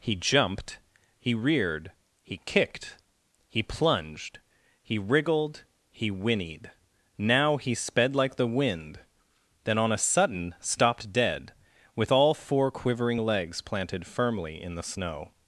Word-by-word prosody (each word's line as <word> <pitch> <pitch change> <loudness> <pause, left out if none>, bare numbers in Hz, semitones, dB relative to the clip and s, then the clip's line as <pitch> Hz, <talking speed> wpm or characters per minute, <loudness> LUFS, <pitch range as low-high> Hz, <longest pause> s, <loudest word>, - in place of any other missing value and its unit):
He 115 - -1
jumped, 90 - +1 0.4
he 120 -1 0
reared, 110 - 0 0.3
he - - -11
kicked, - - 0 0.5
he 110 - -1
plunged, 105 - -1 0.4
he 110 - -3
wriggled, 150 +7 +1 0.3
he 110 - -3
whinnied. 95 -5 -3 0.5
Now 135 +8 +4
he 125 -3 -3
sped 120 +3 +1
like 135 -1 +1
the 125 - +1
wind, 115 - -2 0.6
then 110 0 0
on 110 0 +3
a 105 - 0
sudden 90 - +2
stopped 120 0 +1
dead, 125 +1 0 0.4
with 110 0 -1
all 140 +4 +7
four 135 -3 0
quivering 120 -2 -1
legs 100 -7 -1
planted 95 -3 -6
firmly 100 -11 -3
in 90 -2 -9
the 85 - -8
snow. - - -7
115 Hz, 130 wpm, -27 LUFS, 95-130 Hz, 0.6 s, all